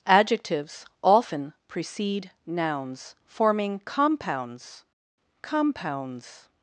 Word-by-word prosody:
Adjectives 200 -5 +4 0.2
often 170 - +5
precede 200 +3 -5 0.2
nouns, 150 -6 -4
forming 210 -3 +1
compounds 135 - -2 0.6
compounds. 145 - -3
185 Hz, 65 wpm, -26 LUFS, 140-215 Hz, 0.6 s, often